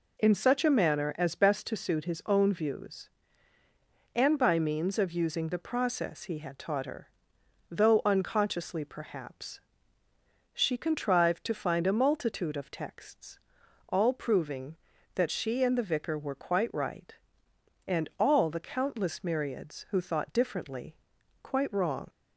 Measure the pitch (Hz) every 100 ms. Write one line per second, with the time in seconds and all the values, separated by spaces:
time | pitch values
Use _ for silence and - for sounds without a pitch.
0 | _ _ 220 202 254 285 311 262 170 147
1 | 147 - 175 - 196 208 - 208 - 160
2 | 165 165 - 202 202 190 151 - - -
3 | - _ _ _ _ _ _ _ _ _
4 | _ 233 277 302 233 170 156 151 180 196
5 | 185 170 165 165 160 175 - 240 247 -
6 | - - - 156 147 135 - 143 131 -
7 | - _ _ _ _ _ _ 170 220 220
8 | 208 196 185 220 208 175 - 165 147 -
9 | 156 139 120 - - - _ _ _ _
10 | _ _ _ _ _ - - 247 330 311
11 | - 180 170 170 - 214 185 170 175 214
12 | 262 302 226 - 160 143 - - 156 -
13 | - - - - _ _ _ _ - 185
14 | 226 254 - 202 147 135 131 165 _ _
15 | _ - 170 - 220 247 254 247 196 156
16 | - 151 147 139 - 175 226 151 135 -
17 | - - _ _ _ _ _ _ - 170
18 | 156 _ 233 294 165 165 - - 277 226
19 | 185 - 175 160 147 135 147 - - 185
20 | - 160 - 226 247 185 - 131 147 -
21 | _ _ _ _ - 269 277 202 175 131
22 | - _ _